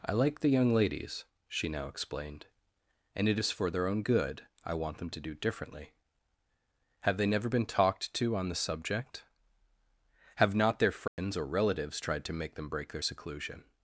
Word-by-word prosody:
"I - - -2
like 145 +7 +3
the 150 - +4
young 130 -3 +6
ladies," 110 -4 +1 0.2
she 85 - -1
now 75 -3 -5
explained, 75 +1 -7 0.7
"and 105 +2 +3
it 105 - +3
is 110 -1 +3
for 90 - -1
their 90 +1 0
own 100 +3 0
good 115 +2 +1 0.2
I 85 - -4
want 80 -2 -4
them 85 - -7
to 80 - -7
do 80 0 -7
differently." 75 - -5 1.1
"Have 100 -1 +2
they 105 - +3
never 105 +3 +2
been 120 -2 +2
talked 95 -1 +2
to 120 -3 +1
on 95 -2 -1
the 85 - -4
subject? 100 +13 -3 1.1
Have 105 -1 +6
not 110 +2 +4
their - - +6
friends 95 +3 -5
or - - -2
relatives 95 -6 0
tried - - -2
to 80 - -4
make 80 -2 -6
them 75 -1 -8
break - - -6
their - - -7
seclusion?" 75 0 -5
95 Hz, 185 wpm, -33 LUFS, 80-110 Hz, 1.1 s, young